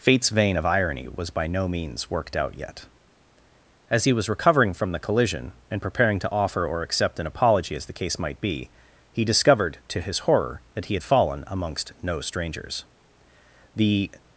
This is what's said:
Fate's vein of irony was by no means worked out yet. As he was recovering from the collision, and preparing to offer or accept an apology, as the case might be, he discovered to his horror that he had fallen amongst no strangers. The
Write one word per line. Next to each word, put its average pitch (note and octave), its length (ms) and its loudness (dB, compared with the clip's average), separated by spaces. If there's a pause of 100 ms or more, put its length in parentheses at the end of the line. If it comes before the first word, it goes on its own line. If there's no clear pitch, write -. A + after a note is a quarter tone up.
Fate's C3 280 4
vein G#2 280 2
of D#2 80 0
irony E2+ 500 0
was E2+ 140 -6
by E2 160 -4
no F#2 220 -2
means E2 420 -6
worked E2 260 -6
out D2 220 -2
yet. - 300 -14 (1000)
As A#2 180 0
he C3+ 80 4
was A2 140 0
recovering A#2 460 4
from F#2 200 -2
the E2 60 -4
collision, F#2 540 0 (160)
and G#2 100 -4
preparing G#2 380 2
to - 140 -2
offer G2 340 0
or E2 160 -2
accept - 380 -2
an E2 80 -4
apology, G2+ 480 2
as C#2 100 -8
the - 80 -14
case - 240 -6
might D2+ 240 -6
be, D#2+ 300 -4 (400)
he A#2 120 -2
discovered G#2+ 540 2 (120)
to F#2 120 -4
his - 240 -8
horror F#2 380 2 (100)
that - 120 -6
he G#2 100 -2
had F2+ 100 -2
fallen D#2 460 2
amongst F2 520 -6
no F2 200 -2
strangers. - 640 -6 (880)
The G#2 380 2 (240)